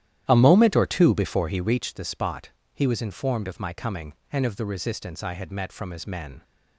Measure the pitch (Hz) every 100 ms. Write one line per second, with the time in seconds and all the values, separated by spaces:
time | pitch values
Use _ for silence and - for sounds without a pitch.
0 | _ _ - 120 131 190 226 123 95 -
1 | 165 95 95 98 82 92 90 127 - -
2 | 90 - 95 78 - _ _ _ 135 117
3 | 110 - 135 117 92 - 92 85 117 92
4 | 76 - _ 143 127 104 104 95 117 107
5 | 92 - 95 87 82 98 92 - 95 85
6 | 104 90 73 67 _ _ _